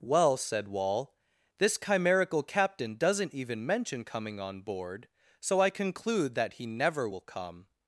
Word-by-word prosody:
"Well," 170 -6 +5
said 105 -4 -2
Wall, 100 +6 -2 0.4
"this 205 +3 +4
chimerical 185 -5 +3
captain 195 - 0
doesn't 190 - +2
even 120 -4 -6
mention 200 - -1
coming 110 -2 -7
on 95 0 -8
board, 95 +4 -8 0.3
so 190 -1 +1
I 190 0 +7
conclude 195 - -2
that 115 -5 0
he 120 - -10
never 135 +5 0
will 95 -3 -8
come." 90 0 -12
130 Hz, 150 wpm, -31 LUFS, -, 0.4 s, I